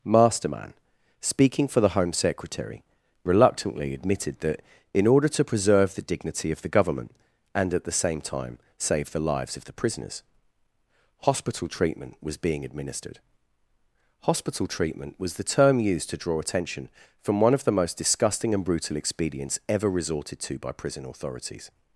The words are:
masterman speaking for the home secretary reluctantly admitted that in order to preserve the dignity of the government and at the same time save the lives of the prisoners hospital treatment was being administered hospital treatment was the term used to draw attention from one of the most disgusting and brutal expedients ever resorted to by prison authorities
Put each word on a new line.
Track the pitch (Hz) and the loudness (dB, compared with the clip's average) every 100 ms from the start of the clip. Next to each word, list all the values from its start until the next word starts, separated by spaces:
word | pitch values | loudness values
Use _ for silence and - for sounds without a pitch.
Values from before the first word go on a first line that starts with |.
masterman | - 113 117 - 80 62 50 - _ _ _ _ | 6 6 6 4 -4 -6 -12 -18 _ _ _ _
speaking | - - 135 - 143 | -6 4 4 4 0
for | 123 | 4
the | 104 | 4
home | 98 87 | 4 0
secretary | 80 87 - - - 57 55 _ _ _ _ | 0 -2 -2 -10 -10 -10 -12 _ _ _ _
reluctantly | 87 92 123 - 101 - 71 | 2 6 6 4 -8 -4 -6
admitted | 67 92 101 78 69 | -4 -2 -2 -4 -4
that | 78 - _ _ _ | -4 -4 _ _ _
in | - | 2
order | 107 135 147 | 6 6 4
to | - | 0
preserve | 147 110 95 101 98 | 0 2 6 6 6
the | - - | 0 -6
dignity | 82 82 - 80 | -4 -4 -4 -4
of | 76 | -4
the | 82 | 2
government | 107 87 67 57 _ _ _ _ | 2 4 -2 -8 _ _ _ _
and | 101 95 | -2 0
at | 85 | 0
the | 85 | -2
same | - 90 78 | -2 -2 -2
time | - 67 62 60 _ _ | -6 -6 -8 -12 _ _
save | - 78 71 | 0 0 0
the | 78 | -4
lives | 78 69 65 69 | -2 -2 -4 -10
of | |
the | - | -14
prisoners | - 117 - 50 - _ _ _ _ _ _ _ _ _ _ | -4 -4 -4 -10 -14 _ _ _ _ _ _ _ _ _ _
hospital | - 135 - - 85 | 0 0 -4 -6 -8
treatment | - 85 - 67 - | 0 -2 -2 -12 -10
was | 78 73 | -10 -4
being | 87 73 | -2 -2
administered | 65 67 69 - - - _ _ _ _ _ _ _ _ _ _ | -6 -8 -8 -10 -12 -16 _ _ _ _ _ _ _ _ _ _
hospital | - 165 - - 95 | 0 0 -4 -4 -6
treatment | - 82 - 71 - | -2 -2 -4 -12 -8
was | 92 | -8
the | - 98 | -6 -2
term | - 139 127 | 4 6 6
used | 107 82 - | 2 0 -4
to | 78 | -6
draw | 87 80 | -4 -4
attention | 76 95 85 - 65 _ - _ | -2 -2 -4 -8 -12 _ -20 _
from | - 104 | -2 4
one | 113 | 4
of | 135 | 4
the | - | 2
most | 101 85 - | 2 0 -2
disgusting | - - 110 - 117 | -2 2 0 2 0
and | 104 | 0
brutal | 90 85 - 73 | 0 -2 -2 -4
expedients | - - 82 67 69 - - | -6 -4 -4 -4 -8 -8 -2
ever | 107 104 | 0 2
resorted | 90 78 76 71 - | 0 -2 -4 -6 -12
to | - 67 | -8 -8
by | 64 | -8
prison | - 73 69 65 | -8 -8 -8 -12
authorities | - 71 64 - 53 - _ _ | -10 -10 -8 -12 -14 -18 _ _